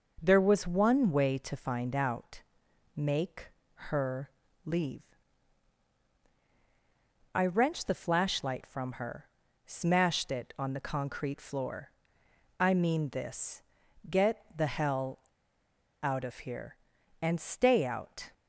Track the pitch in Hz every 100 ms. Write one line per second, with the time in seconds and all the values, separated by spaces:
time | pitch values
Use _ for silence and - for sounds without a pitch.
0 | _ - 160 196 190 202 175 175 214 269
1 | 233 143 135 135 - 143 - 120 123 135
2 | 135 117 - - _ _ _ _ _ -
3 | 147 143 185 - - _ _ - - 147
4 | 135 131 139 _ _ _ 160 170 147 -
5 | _ _ _ _ _ _ _ _ _ _
6 | _ _ _ _ _ _ _ _ _ _
7 | _ _ _ 190 185 180 269 349 - 185
8 | - 170 185 - 135 131 - 135 127 120
9 | 123 135 - _ _ _ - - 170 180
10 | 180 - - 127 - - 135 135 - 147
11 | 139 - 143 143 - 139 127 98 - _
12 | _ _ _ _ _ _ 185 185 170 160
13 | 147 131 127 - - - _ _ _ -
14 | - 185 202 226 _ 156 151 - 151 131
15 | 131 131 _ _ _ _ _ _ _ _
16 | 147 135 127 - - 120 110 - _ _
17 | _ _ 165 170 - - 254 240 127 113
18 | - - - _